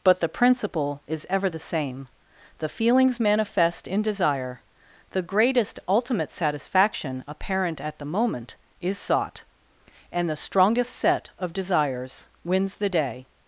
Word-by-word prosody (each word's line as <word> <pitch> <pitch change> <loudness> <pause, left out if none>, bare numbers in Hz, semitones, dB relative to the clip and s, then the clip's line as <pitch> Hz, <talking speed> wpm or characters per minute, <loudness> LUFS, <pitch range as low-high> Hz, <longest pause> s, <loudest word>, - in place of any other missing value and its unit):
But 185 -1 +6
the 165 - 0
principle 165 - +1
is 155 +1 -4
ever 195 +1 +2
the 165 -4 -2
same 135 -5 -4 0.5
the 155 -1 -4
feelings 250 +4 +3
manifest 205 -5 +2
in 195 +3 0
desire, 145 - -1 0.5
the 190 - -1
greatest 220 +5 +2
ultimate 235 +5 +1
satisfaction 150 -3 0
apparent 170 +1 -3
at 150 +1 -6
the 145 - -8
moment 155 - -2 0.2
is 185 +2 -1
sought, - - 0 0.7
and 175 -1 -1
the 155 - -2
strongest 225 +10 +3
set - - +1
of 180 -3 -5
desires 150 -10 -1 0.2
wins 190 +2 0
the 205 -1 0
day. 135 -7 -1
180 Hz, 140 wpm, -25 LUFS, 150-210 Hz, 0.7 s, But